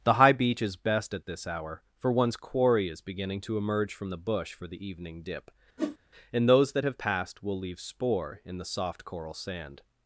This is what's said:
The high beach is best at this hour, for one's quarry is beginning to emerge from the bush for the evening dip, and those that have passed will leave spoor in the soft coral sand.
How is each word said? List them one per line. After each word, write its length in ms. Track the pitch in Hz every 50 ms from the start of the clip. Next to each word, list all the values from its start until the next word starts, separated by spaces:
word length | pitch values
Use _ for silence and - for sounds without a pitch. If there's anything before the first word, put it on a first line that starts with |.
| _
The 100 | 120 110
high 180 | 113 135 139
beach 320 | 135 127 127 120 120 - 117
is 120 | 101 95
best 360 | - _ 110 107 110 - - 104
at 140 | 90 -
this 180 | - 85 - -
hour, 380 | 90 82 82 80 78 80 - _ _ _ _
for 120 | - 127
one's 240 | 120 123 123 117 110
quarry 540 | - - - - 131 127 127 120 110 98 87
is 120 | 80 -
beginning 380 | _ 95 95 95 98 95 95 98
to 160 | - - 110
emerge 360 | 107 101 104 107 107 107 101 -
from 160 | - 104
the 100 | 95 92
bush 360 | 85 85 110 110 92 82 - -
for 120 | _ 90
the 220 | 85 90 87 98
evening 360 | 101 90 80 87 85 82 82 80
dip, 280 | 92 85 71 _ - _ _ _ _ _ - - 302 - _ _ _ _ - - _
and 160 | - 120 120 120
those 240 | 127 135 143 135
that 120 | - 139 131
have 180 | 139 127 -
passed 420 | - 107 98 92 92 - - -
will 160 | 98 101 98
leave 220 | 95 95 90 87 -
spoor 600 | - - - _ 127 123 110 92 78 71 - - _
in 140 | - 92 90
the 60 | 90
soft 380 | - - 104 92 87 82 - -
coral 300 | - 95 85 80 80 78
sand. 480 | - - 98 92 87 78 71 71 - _ _ _ _ _